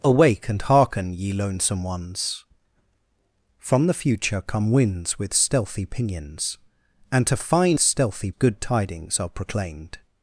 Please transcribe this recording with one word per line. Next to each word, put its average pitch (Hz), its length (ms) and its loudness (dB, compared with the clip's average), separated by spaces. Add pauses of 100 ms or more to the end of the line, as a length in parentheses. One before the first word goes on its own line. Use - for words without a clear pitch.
Awake 131 460 4
and 101 140 -2
hearken, 117 500 4
ye 95 180 -4
lonesome 98 520 -2
ones! 90 640 -6 (1120)
From 131 260 2
the 180 80 2
future 107 480 -2
come 107 300 -2
winds 101 480 0
with 101 120 -4
stealthy - 540 0
pinions, 85 720 -6 (540)
and 127 160 2
to 123 100 2
fine 175 400 2
stealthy - 540 0
good 117 320 2
tidings 90 580 -2
are 90 100 -4
proclaimed. 82 680 -6 (240)